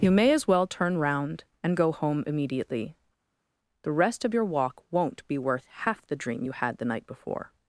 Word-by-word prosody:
You 195 - +7
may 215 +9 +8
as 305 -5 +2
well 185 -2 +6
turn 180 -1 0
round 145 0 0 0.2
and 175 +2 +1
go 165 -2 +5
home 150 -2 -1
immediately; 135 -3 -3 0.9
the - - -1
rest 180 +12 +3
of 240 -2 +1
your 230 -1 +4
walk 140 -8 -1
won't 175 0 0
be 145 - -1
worth 130 -1 -1
half 225 -2 -3
the 145 - -4
dream 120 -3 -5
you 130 - -4
had 120 -3 -2
the - - -3
night 115 -2 -3
before. - - -9
150 Hz, 205 wpm, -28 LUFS, 135-185 Hz, 0.9 s, may